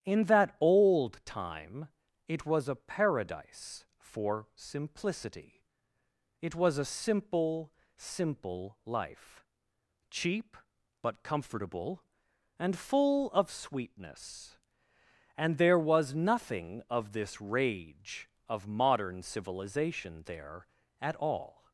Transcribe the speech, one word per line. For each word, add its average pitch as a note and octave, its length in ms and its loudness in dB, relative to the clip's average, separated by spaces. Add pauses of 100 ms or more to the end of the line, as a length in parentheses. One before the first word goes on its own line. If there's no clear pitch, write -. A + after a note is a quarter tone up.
In G3+ 200 2
that G3+ 360 6
old F3+ 640 6
time F2 640 -8 (380)
it D#3+ 160 -4
was D3+ 240 2
a C#3 80 -2
paradise A2 1080 -2 (120)
for G#2+ 560 -4
simplicity, - 1080 -8 (800)
it E3 140 -6
was E3 240 4
a C#3+ 80 0
simple, E3 840 0 (280)
simple G2 880 -4
life, - 580 -8 (680)
cheap - 460 -6 (460)
but A2 200 -4
comfortable, A2 840 -6 (540)
and F3 200 -2
full C#4 540 2
of F#3+ 180 2
sweetness, - 1040 -12 (800)
and D#3 220 0
there F3 200 8
was D#3 360 2
nothing B2 760 -2
of A2 240 -2
this G#2 260 -4
rage G2+ 920 -4 (180)
of G#2 180 -6
modern G#2+ 560 2
civilization G2 1000 -6
there D#2+ 440 -12 (320)
at D3 180 -6
all. - 480 -6 (100)